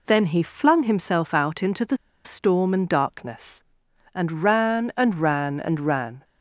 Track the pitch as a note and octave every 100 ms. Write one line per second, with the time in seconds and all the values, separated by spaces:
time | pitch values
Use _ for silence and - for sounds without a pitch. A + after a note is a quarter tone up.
0 | - G#3+ F#3 E3+ E3 - C#4+ E4 A#3 G#3
1 | - F3 D#3+ D#3 D3 - F#3+ G3 A#3 C4+
2 | _ _ - - G3 F3+ F#3 F#3+ F#3 D3
3 | C#3 - B2 A2+ - - _ _ _ _
4 | _ F3+ E3 D#3+ G3 A3 A3+ A3+ A#3 -
5 | B3 E3+ D#3 C#3+ C#3+ C#3+ - D#3+ D3 C3+
6 | A#2 B2+ _ _